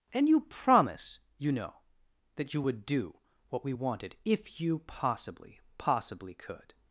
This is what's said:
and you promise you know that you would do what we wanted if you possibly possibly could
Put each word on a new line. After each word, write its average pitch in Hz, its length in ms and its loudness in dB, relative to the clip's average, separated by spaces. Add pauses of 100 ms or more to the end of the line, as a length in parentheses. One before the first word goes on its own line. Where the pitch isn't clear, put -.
(120)
and 285 140 4
you 311 140 8
promise - 760 2 (180)
you 143 140 -2
know 113 240 -4 (600)
that 143 180 -6
you 151 80 -2
would 120 260 -4
do 123 320 -2 (300)
what - 160 -6
we 135 80 -4
wanted 120 540 -4
if 208 360 -2
you 165 180 0
possibly - 840 -6 (160)
possibly 98 560 -2
could - 400 -14 (180)